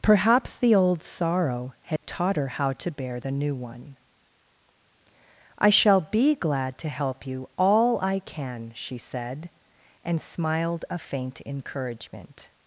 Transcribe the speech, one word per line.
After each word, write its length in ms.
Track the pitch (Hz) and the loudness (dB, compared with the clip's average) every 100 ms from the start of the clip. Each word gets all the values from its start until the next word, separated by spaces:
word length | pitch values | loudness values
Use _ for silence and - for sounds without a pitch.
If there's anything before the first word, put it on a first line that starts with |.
Perhaps 560 | - 208 196 247 - - | 6 6 6 4 2 0
the 160 | 247 | 4
old 300 | 208 185 170 | 6 4 2
sorrow 720 | - - 165 180 156 123 127 - | -4 -2 0 2 2 0 -6 -12
had 240 | - 156 - | -6 -6 -6
taught 280 | - 180 | -2 0
her 120 | 165 135 | 0 -2
how 260 | - 139 | 0 -2
to 160 | 135 - | 0 -6
bear 300 | 147 127 123 | -6 -6 -4
the 140 | 135 | -4
new 220 | 139 147 | -2 -2
one. 440 | 135 120 113 139 135 _ _ _ _ _ _ _ _ _ _ _ _ _ _ _ - | -2 -6 -10 -14 -18 _ _ _ _ _ _ _ _ _ _ _ _ _ _ _ 2
"I 120 | 208 | 4
shall 300 | 208 214 190 | 6 6 4
be 360 | 160 214 277 294 | 4 2 4 2
glad 420 | 160 139 131 - | 0 0 -2 -4
to 120 | 156 | -8
help 380 | 131 139 131 131 | -2 -4 -2 -6
you 220 | 131 131 - | -6 -8 0
all 420 | 185 214 240 240 | 4 4 4 2
I 200 | 190 190 | 0 -2
can," 520 | - - 135 120 113 113 | -4 -6 -6 -6 -10 -10
she 240 | - 120 | -10 -10
said, 500 | - 127 120 139 170 _ _ _ _ _ - | -6 -6 -6 -8 -10 _ _ _ _ _ -4
and 160 | 165 | -4
smiled 640 | - - 160 160 170 170 - | -4 -4 -2 0 0 -4 -6
a 120 | 175 | -8
faint 420 | - 135 127 - - | -6 -6 -6 -8 -8
encouragement. 1040 | 139 - 139 127 117 - 107 92 - - _ | -8 -6 -6 -6 -8 -12 -14 -14 -18 -20 _